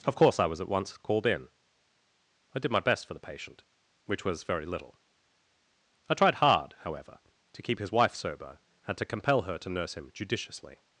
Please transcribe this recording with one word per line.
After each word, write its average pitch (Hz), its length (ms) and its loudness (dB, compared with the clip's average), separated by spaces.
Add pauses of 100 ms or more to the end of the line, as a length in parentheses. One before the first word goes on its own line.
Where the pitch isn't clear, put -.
Of 139 100 0
course 147 240 6
I 90 80 4
was 80 120 -4
at 95 100 -8
once 95 280 -2
called 107 300 0
in. 76 200 0 (1080)
I 135 40 -4
did 127 120 -2
my 107 80 4
best - 280 0
for - 60 -12
the 76 60 -12
patient, - 440 -14 (420)
which 101 200 -4
was 87 180 -2
very 80 220 -4
little. 80 300 -8 (1120)
I 160 60 2
tried 190 200 6
hard, 95 460 4
however, 76 380 -10 (340)
to - 80 -14
keep 113 180 -2
his 98 120 -6
wife 113 240 4
sober, 71 420 -8 (300)
and 104 100 -4
to 110 80 -4
compel 120 380 0
her 87 160 -6
to - 100 -10
nurse 90 240 -4
him 71 200 -14
judiciously. - 680 -8 (180)